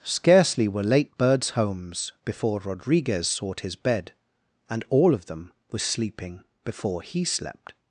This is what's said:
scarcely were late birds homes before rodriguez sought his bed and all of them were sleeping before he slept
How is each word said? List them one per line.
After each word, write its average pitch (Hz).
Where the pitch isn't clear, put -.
scarcely 165
were 101
late 131
birds 131
homes 92
before 107
rodriguez 98
sought -
his 92
bed 110
and 113
all 151
of 98
them 82
were 110
sleeping 92
before 92
he 180
slept -